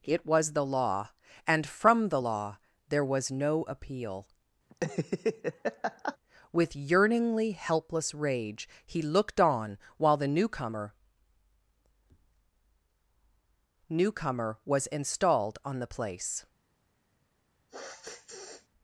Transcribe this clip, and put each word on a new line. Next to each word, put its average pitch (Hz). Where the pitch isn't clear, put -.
It 160
was 156
the 147
Law; 120
and 156
from 220
the 147
Law 104
there 143
was 135
no 147
appeal. 117
With 165
yearningly 220
helpless 160
rage 123
he 170
looked 170
on 113
while 151
the 143
newcomer 123
newcomer 151
was 139
installed 139
on 135
The 120
Place. -